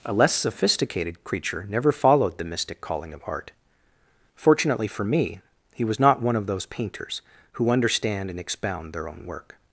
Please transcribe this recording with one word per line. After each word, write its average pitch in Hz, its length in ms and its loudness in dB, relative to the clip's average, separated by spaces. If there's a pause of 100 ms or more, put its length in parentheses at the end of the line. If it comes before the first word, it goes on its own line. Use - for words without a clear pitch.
A 110 80 -4
less 123 200 6
sophisticated - 880 0
creature 87 460 -6
never 123 220 2
followed 131 460 4
the - 60 -4
mystic 85 380 -6
calling 80 320 -6
of 71 140 -16
art. - 240 -8 (840)
Fortunately 147 520 4
for - 160 -6
me, 101 360 0 (300)
he - 140 -4
was 110 160 0
not 139 220 6
one 117 140 2
of 104 120 -2
those 95 180 -2
painters - 560 -8 (320)
who 117 160 2
understand 110 600 0
and 90 100 -8
expound 85 540 -6
their 80 140 -6
own 82 200 -12
work. 80 320 -12 (140)